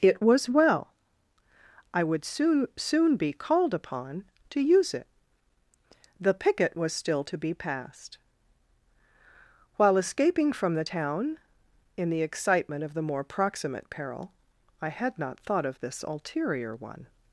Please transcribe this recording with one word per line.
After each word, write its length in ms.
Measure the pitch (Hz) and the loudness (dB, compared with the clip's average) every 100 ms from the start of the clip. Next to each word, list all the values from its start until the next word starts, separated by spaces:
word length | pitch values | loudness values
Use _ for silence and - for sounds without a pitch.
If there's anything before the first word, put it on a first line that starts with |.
It 180 | 190 180 | 6 6
was 300 | 220 262 247 | 6 4 4
well. 460 | 269 311 170 - _ _ _ _ _ _ _ - - _ | 4 4 2 -4 _ _ _ _ _ _ _ -20 -20 _
I 100 | 180 | -2
would 220 | 160 160 | 0 -2
soon 420 | - - 311 294 254 | -4 -2 2 2 0
soon 420 | - - 302 330 262 | -6 -2 2 2 2
be 160 | 151 | -2
called 400 | - - 330 349 | -4 0 2 2
upon 520 | 180 - 127 131 156 - _ _ | -2 -6 -10 -10 -12 -14 _ _
to 100 | 285 | -2
use 360 | 285 370 359 | 4 4 4
it. 100 | 123 - _ _ _ _ _ _ _ _ _ _ _ | -6 -10 _ _ _ _ _ _ _ _ _ _ _
The 140 | 190 | 0
picket 420 | 190 403 403 180 | 2 2 2 -2
was 160 | - 160 | 0 -4
still 320 | - - 147 | -4 -2 -2
to 120 | 143 165 | -2 -6
be 160 | 160 | -6
passed. 640 | 170 170 135 127 - - - _ _ _ _ _ _ _ _ _ _ - - - _ _ | -4 -6 -8 -10 -18 -20 -20 _ _ _ _ _ _ _ _ _ _ -20 -20 -20 _ _
While 220 | - 202 190 | 4 4 4
escaping 560 | 185 - 302 359 294 | 0 2 2 4 0
from 220 | - 185 | 0 0
the 100 | 160 | 0
town, 560 | 160 180 143 156 277 320 _ _ _ _ _ - | -2 -2 -2 -2 -4 -6 _ _ _ _ _ -4
in 140 | 170 | -2
the 120 | 165 | 0
excitement 640 | 160 - - 180 - 147 | -2 -2 2 2 0 -6
of 80 | 151 | -6
the 100 | 156 | -4
more 220 | 156 139 | -2 -4
proximate 640 | 139 - 196 - 151 127 - | -4 -2 -2 -2 -6 -8 -10
peril 420 | - 139 120 185 _ _ _ _ _ | -12 -10 -10 -12 _ _ _ _ _
I 80 | 156 | -10
had 300 | 151 254 202 | -4 -6 -4
not 220 | 135 - | -8 -8
thought 240 | - 196 | -2 0
of 160 | 139 131 | 0 -4
this 240 | 123 - | -10 -8
ulterior 720 | - 151 - 320 311 135 113 113 | -8 -8 -6 -4 -2 -2 -4 -8
one. 320 | 110 113 127 _ _ | -12 -14 -18 _ _